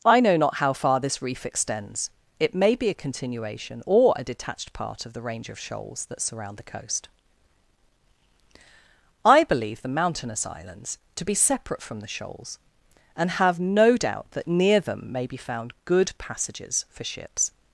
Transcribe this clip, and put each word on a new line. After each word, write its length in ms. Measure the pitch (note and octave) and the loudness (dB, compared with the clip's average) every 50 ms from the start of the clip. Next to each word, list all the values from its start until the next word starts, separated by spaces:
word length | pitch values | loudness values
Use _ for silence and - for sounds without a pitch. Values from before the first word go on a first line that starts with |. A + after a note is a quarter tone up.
| _ | _
I 160 | A3+ A3+ B3+ | 8 6 8
know 180 | B3 G#3+ F3+ | 6 6 6
not 180 | D#3+ D3+ C3+ - | 4 4 2 2
how 180 | - D3+ C3+ C3+ | 0 0 0 0
far 260 | - - C#3 C3 C3 | 0 2 2 2 2
this 220 | B2+ C3+ - - | 0 -2 -4 -4
reef 240 | C#3 B2+ C3 - - | -6 -6 -8 -6 -8
extends. 640 | - - - - - A2 G#2+ G2+ G#2 G#2+ - - - _ _ _ _ _ _ | -8 -4 -4 -4 -4 -4 -6 -8 -10 -8 -8 -8 -8 _ _ _ _ _ _
It 160 | D#3 - - | -2 0 2
may 200 | F3+ G3 G#3+ B3 | 4 4 4 4
be 140 | - B3+ G#3 | 2 0 -2
a 60 | F3 | -2
continuation 880 | - - C#3 B2+ - C#3 B2 B2 A#2 A2 G#2+ G#2+ - - - A#2+ A#2 - | -2 -6 -8 -6 -6 -6 -6 -6 -6 -6 -8 -8 -10 -12 -12 -14 -12 0
or 280 | - F#3+ A3+ C4 A3 - | 4 6 6 6 6 4
a 80 | - B2+ | 2 -4
detached 480 | - B2 - - - - - - - | -8 -8 -8 -8 -10 -8 -10 -12 -14
part 340 | _ - A2 G#2+ G#2+ - - | _ -10 -8 -8 -8 -10 -14
of 60 | A#2 | -12
the 100 | A2+ A#2+ | -12 -10
range 280 | A#2 A#2+ A2+ A2+ A2 - | -8 -8 -8 -8 -10 -12
of 100 | G#2+ - | -12 -12
shoals 460 | - - A2 G#2+ G#2 G#2+ A2 - - | -10 -10 -10 -10 -10 -10 -12 -12 -12
that 140 | _ - - | _ -10 -8
surround 360 | - - A#2 A2+ G#2 G2+ G#2 | -8 -8 -6 -8 -10 -12 -12
the 140 | G#2 - - | -16 -16 -12
coast. 380 | - G2+ - A2 - - - - _ _ _ _ _ _ _ _ _ _ _ _ _ _ _ _ _ _ _ _ _ _ _ _ _ _ _ _ _ - - _ _ _ _ _ _ _ _ _ _ _ _ | -12 -12 -8 -6 -8 -8 -8 -10 _ _ _ _ _ _ _ _ _ _ _ _ _ _ _ _ _ _ _ _ _ _ _ _ _ _ _ _ _ -20 -20 _ _ _ _ _ _ _ _ _ _ _ _
I 180 | G#3+ C4+ D#4 E4 | 8 8 8 8
believe 380 | - E3+ B2 A2 G#2+ A2+ - | 4 2 0 0 -4 -8 -8
the 80 | - C3+ | -8 -6
mountainous 560 | C3 D#3+ F3 F3+ D3+ - - A#2+ G#2+ - - | -2 0 0 0 -2 -4 -8 -8 -6 -6 -8
islands 520 | F#2 F2 E2 E2 F#2 F2 G2+ - - - _ _ _ _ | -8 -10 -14 -16 -18 -18 -14 -14 -14 -14 _ _ _ _
to 100 | - F3 | -6 -4
be 80 | - G3+ | -2 0
separate 480 | - - - C#4 B3 _ - - - | 2 2 2 2 0 _ -8 -8 -8
from 180 | - - A#2 G#2+ | -8 -10 -10 -10
the 80 | G#2 | -10
shoals, 500 | - - - G#2 F#2+ - - - - - _ _ _ _ _ _ _ _ _ _ _ _ | -10 -10 -10 -10 -12 -12 -14 -14 -16 -16 _ _ _ _ _ _ _ _ _ _ _ _
and 160 | - E3+ F3+ | -2 -2 0
have 280 | E3+ - F#3+ F3+ F3 E3+ | 2 4 4 4 4 2
no 380 | F3+ F#3 G3 G#3 A3 A#3 B3 | -2 2 6 6 6 6 6
doubt 300 | A#3+ - A2+ G2+ G#2 - _ | 4 0 -2 -4 -6 -10 _
that 160 | - C#3+ - | -10 -8 -4
near 320 | E3 E3+ F3 F#3 G3 G#3 G#3 | 0 2 4 6 6 4 4
them 300 | - - G2+ G2+ A2 A2 | 2 0 -6 -6 -8 -8
may 140 | A#2 B2+ B2+ | -6 -6 -6
be 100 | B2+ C3 | -6 -8
found 380 | B2+ - - A#2+ A#2 A2+ A#2+ - _ _ | -12 -8 -8 -8 -6 -8 -10 -14 _ _
good 280 | - F3+ F#3 F#3+ - - | 2 4 4 4 2 -2
passages 680 | _ - - G#2+ - - - - - - - - - - _ _ | _ -12 -12 -8 -8 -8 -8 -8 -14 -10 -6 -6 -6 -6 _ _
for 100 | - - | -12 -12
ships. 480 | - - - - - _ - - - _ _ _ _ | -10 -10 -12 -14 -10 _ -4 -4 -4 _ _ _ _